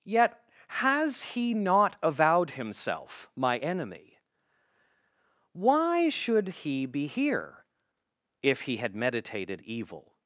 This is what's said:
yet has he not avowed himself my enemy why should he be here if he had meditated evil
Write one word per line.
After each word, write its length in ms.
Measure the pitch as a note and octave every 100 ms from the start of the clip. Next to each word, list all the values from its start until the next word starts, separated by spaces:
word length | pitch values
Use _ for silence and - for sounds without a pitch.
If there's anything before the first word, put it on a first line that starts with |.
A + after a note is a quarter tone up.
yet 400 | - A3+ A3+ - _ _ -
has 560 | - C4 C#4+ D#4 B3
he 300 | - A#3+ A#3+
not 440 | A3+ G3 F#3+ G#3 -
avowed 500 | D#3+ D3 D#3 F3 E3
himself 800 | C3+ A2 G2+ - D#2+ - - -
my 220 | - C3 B2
enemy 600 | C#3+ F#3 A#2 E2 - _ _ _ _ _ _ _ _ _ _ _ _ _ _
why 560 | E3+ G#3+ D4+ E4 E4+ E4+
should 400 | - - A3 F#3+
he 360 | - D3+ C3+
be 220 | C3 C#3+ C#3+
here 580 | - C#4+ D#3+ D#2 - _ _ _ _ _ _ _ _
if 180 | C#3 C3
he 160 | - A2
had 180 | A#2
meditated 680 | G2+ B2 A#2 - G#2+ F2+ F#2
evil 540 | - A2+ A2 E2 _ _